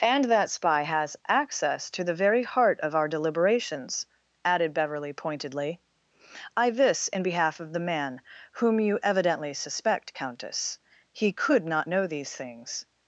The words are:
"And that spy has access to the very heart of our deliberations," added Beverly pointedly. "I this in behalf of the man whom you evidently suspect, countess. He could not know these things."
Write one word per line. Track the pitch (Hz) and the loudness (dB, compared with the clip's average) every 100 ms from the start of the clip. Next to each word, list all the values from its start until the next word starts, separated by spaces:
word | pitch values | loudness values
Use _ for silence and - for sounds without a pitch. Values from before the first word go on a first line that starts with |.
"And | 226 269 254 | 2 2 4
that | 226 175 | 4 2
spy | - 175 151 | 0 2 2
has | 151 156 151 - - | 2 0 -2 -6 0
access | 240 294 - 151 143 - | 0 0 -2 -2 -2 -6
to | - | -4
the | 175 | -4
very | 165 196 233 | 2 2 2
heart | 240 254 233 160 | 0 2 4 2
of | 156 | 0
our | 156 151 | 0 0
deliberations," | 156 160 156 180 240 - 151 127 - - _ _ _ | 0 -2 2 2 2 -2 -8 -8 -10 -10 _ _ _
added | 180 175 165 | 0 2 2
Beverly | 156 151 151 147 | 0 -2 -2 -6
pointedly. | 143 160 147 143 139 147 175 _ _ _ _ - - - - | -6 -6 -6 -6 -4 -4 -6 _ _ _ _ -20 -18 -6 0
"I | 240 | 2
this | 226 262 165 - | 4 4 4 -2
in | 196 | -2
behalf | 180 175 160 151 | 0 2 0 0
of | 160 | -6
the | 170 | -4
man | 170 160 139 127 - - - | -2 -2 -2 -6 -16 -20 -18
whom | - 233 220 | 0 2 4
you | 208 202 | 2 2
evidently | 202 190 175 156 147 | 2 2 2 0 -4
suspect, | 135 147 - - - - | -6 -8 -2 -2 -2 -4
countess. | - 135 120 - - - - _ _ _ | -8 -8 -8 -10 -6 -8 -10 _ _ _
He | - 214 | -2 -2
could | - 302 269 | 0 2 2
not | 160 156 | 2 -2
know | - 185 185 | 0 -2 -2
these | 151 135 | -4 -8
things." | - 131 117 117 - - _ | -10 -12 -12 -12 -14 -14 _